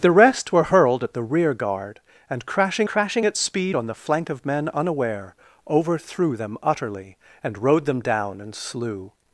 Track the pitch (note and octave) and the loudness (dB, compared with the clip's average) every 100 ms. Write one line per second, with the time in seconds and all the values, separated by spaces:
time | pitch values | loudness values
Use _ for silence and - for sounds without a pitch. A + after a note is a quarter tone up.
0 | F3+ F3 A#3+ - - F3 D3+ F#3 C3+ B2 | 6 8 6 6 2 2 4 6 6 2
1 | A#2+ B2+ A2+ D#3+ E3 A#2+ G#2+ G2 G2+ - | -2 -6 -2 0 0 0 -2 -4 -6 -14
2 | _ _ _ B2+ - - F#3+ - G#3+ G#3 | _ _ _ -10 -4 0 0 0 0 0
3 | G3+ A#3 G#3+ - - G3 F#3 D#3+ A2+ A2 | 0 0 0 -2 -4 -2 -2 -2 -4 -8
4 | - D#3 E3 C3+ C#3 D3 D3+ D3 F3 D3 | -2 -2 -2 -6 -4 -2 -2 -2 -2 -2
5 | A#2+ G#2 F#2+ _ _ _ - D3+ E3 E3 | -2 -4 -10 _ _ _ 0 0 2 -4
6 | - - E3+ A2 G#2+ A2 D3+ D3+ A#2+ G2 | -4 -2 0 0 -6 -2 -2 -2 -4 -8
7 | F#2+ F#2+ _ - C#3 G#2 B2 D#3+ D3 B2+ | -12 -20 _ -10 -8 -2 2 4 2 -2
8 | A#2+ A2 G2+ F#2+ G#2 G#2 - B2+ A#2 G2+ | 0 0 -2 -8 -12 -12 -10 -6 -6 -6
9 | F#2+ _ _ | -12 _ _